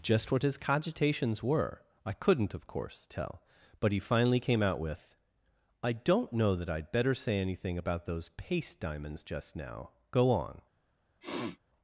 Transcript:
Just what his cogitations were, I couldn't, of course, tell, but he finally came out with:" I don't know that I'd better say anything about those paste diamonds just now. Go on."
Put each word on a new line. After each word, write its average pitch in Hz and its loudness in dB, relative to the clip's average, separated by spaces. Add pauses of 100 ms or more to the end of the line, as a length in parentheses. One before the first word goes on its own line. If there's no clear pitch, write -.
Just - 2
what 131 4
his 143 0
cogitations 147 0
were, 120 0 (240)
I 98 -4
couldn't, 127 2
of 82 -10
course, - -8
tell, - -8 (360)
but 107 4
he 101 2
finally 123 4
came 120 2
out 92 2
with:" - -8 (680)
I 123 0
don't 175 2
know 110 4
that 87 -4
I'd 80 -4
better 120 2
say 113 0
anything 92 -2
about 87 -2
those 85 -4
paste - -6
diamonds 76 -6
just - -8
now. 62 -10 (180)
Go 127 4
on." 85 -2 (1200)